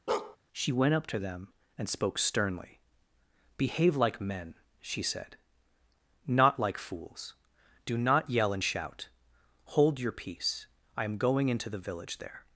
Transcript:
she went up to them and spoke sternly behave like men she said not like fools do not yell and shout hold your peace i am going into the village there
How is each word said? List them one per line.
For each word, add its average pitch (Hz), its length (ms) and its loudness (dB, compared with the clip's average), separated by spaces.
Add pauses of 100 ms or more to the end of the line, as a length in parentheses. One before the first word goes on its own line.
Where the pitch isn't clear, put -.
(520)
she - 200 -4
went 131 220 4
up 156 140 -2
to 110 120 -4
them 92 320 -8 (260)
and 101 100 -4
spoke - 300 -2
sternly - 640 -2 (760)
behave 156 400 2
like 117 240 2
men 92 340 -4 (260)
she - 220 -8
said - 340 -6 (920)
not 131 320 6
like 104 200 0
fools - 560 -12 (500)
do 120 120 -2
not 131 340 4
yell 110 220 4
and 98 120 -2
shout - 460 -4 (680)
hold 147 240 6
your 120 120 -2
peace - 540 -8 (300)
i 117 80 -4
am 107 140 -4
going 131 300 2
into 117 220 -2
the 98 140 -8
village 87 360 -8
there - 260 -14 (100)